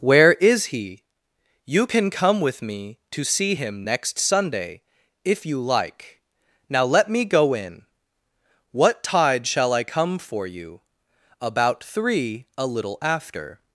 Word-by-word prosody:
"Where 150 +6 +9
is 220 +4 +4
he?" 100 -7 -9 0.6
"You 190 - +1
can 230 -5 +1
come 195 +2 +2
with 135 -5 -2
me 105 0 -10
to 145 - -5
see 195 +4 +2
him 105 - -8
next 115 +3 -2
Sunday, 195 - 0 0.4
if 200 -2 -1
you 140 -4 -4
like. 125 +1 -4 0.5
Now 130 -2 +2
let 210 +12 +3
me 240 +2 0
go 155 - +3
in." 90 -5 -9 0.9
"What - - +3
tide 125 -3 +2
shall 125 -2 +1
I 120 -1 0
come 165 +3 -2
for 105 - -8
you?" 85 -2 -14 0.6
"About 120 +1 0
three 130 - -3
a 130 - -2
little 110 -5 -6
after." 160 0 -5
130 Hz, 145 wpm, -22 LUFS, 110-185 Hz, 0.9 s, Where